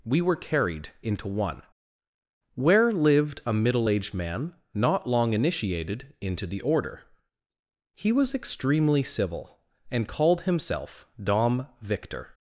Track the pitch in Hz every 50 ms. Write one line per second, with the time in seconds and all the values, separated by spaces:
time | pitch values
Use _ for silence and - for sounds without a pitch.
0 | _ 113 127 175 175 180 170 165 - - 160 147 113 90 82 78 76 - - -
1 | - 113 104 - - 101 98 104 101 90 71 - - _ _ _ _ _ _ _
2 | _ _ _ _ _ _ _ _ _ _ _ 131 131 156 190 214 233 233 220 175
3 | 151 151 143 147 151 151 143 - - 120 110 107 110 120 123 120 113 107 104 104
4 | 98 - - 92 87 85 85 101 143 175 - _ _ _ _ 104 110 139 185 -
5 | - 123 123 120 117 117 110 107 120 165 180 - 117 95 90 82 80 85 - 127
6 | - - - _ 98 95 92 - 101 85 95 98 - 135 160 147 90 65 - -
7 | - _ - _ _ _ _ _ _ _ _ _ _ _ _ _ _ _ _ -
8 | - 208 233 269 277 247 - 262 - - - - - 131 143 156 156 151 147 143
9 | 131 - - - 101 85 85 76 - - - _ _ _ _ _ _ - 127 120
10 | 110 - - - 151 165 175 165 - 190 180 160 - - 85 71 67 - - -
11 | - _ _ - 101 101 101 107 117 120 123 127 135 - _ _ 110 101 104 -
12 | - - 73 64 - - - _